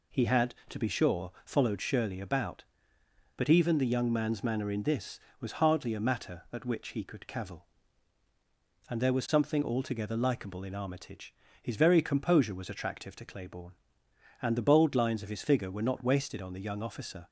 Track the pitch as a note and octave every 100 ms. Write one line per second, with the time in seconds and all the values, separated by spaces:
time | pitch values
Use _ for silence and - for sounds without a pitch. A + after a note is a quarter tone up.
0 | _ - A2+ B2 B2 - - - G#2 -
1 | D3+ F2+ F2+ - - - B2 G#2 - B2+
2 | A2 F#2 F#2+ C3+ F#2+ - _ _ _ _
3 | _ _ _ - B2+ F3 E3 D#3 B2+ A#2+
4 | A#2+ A#2 A2 A2 A#2+ A2 G#2 G2+ A#2+ C3+
5 | - - - _ A2+ - D#3 D#3 B2 G#2+
6 | A2+ B2 - F2 - A#2 B2 A#2 - A#2
7 | G2 G#2+ - A#2+ F#2+ E2+ _ _ _ _
8 | _ _ _ _ _ _ _ _ - A#2
9 | B2+ C3 - D3+ C#3+ D3+ C#3+ A#2+ C3 A2+
10 | G#2 A2+ B2+ - G2+ F#2 F#2+ G2 G2 F#2
11 | - - - _ _ _ - G#2+ D#3+ F3+
12 | D#3+ C#3 D#3 F3 G#2+ F#2 F#2 G2 G2 -
13 | G2 - A2+ G2+ F2+ F2+ F2 F2 _ _
14 | _ _ - _ A#2+ A#2 A2+ D#3 D#3+ C3
15 | A#2 A2 G2 G#2+ - C#3 F#2+ G2 A#2 -
16 | A#2+ C#3 - G2+ F#2 F#2 G2+ G2+ A2+ -
17 | A2 F2 E2